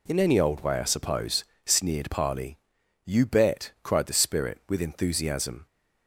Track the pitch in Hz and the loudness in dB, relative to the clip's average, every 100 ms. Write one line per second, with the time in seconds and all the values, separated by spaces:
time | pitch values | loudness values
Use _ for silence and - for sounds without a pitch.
0 | - 170 190 113 76 76 71 65 64 - | -2 0 4 4 4 0 -2 -2 -2 -4
1 | - 67 57 - - _ - - 90 76 | -2 -4 -2 -4 -6 _ -2 0 0 -2
2 | 69 - 71 65 65 71 _ _ _ _ | -4 -2 -2 -2 -8 -14 _ _ _ _
3 | - 107 123 110 110 - - _ - 82 | -2 2 4 4 4 2 -10 _ 0 0
4 | - 80 - - 64 - _ 98 85 - | 0 -2 0 0 -4 -8 _ -2 -2 -2
5 | 92 82 80 69 67 64 - _ _ _ | -2 0 -2 -2 -4 -8 -16 _ _ _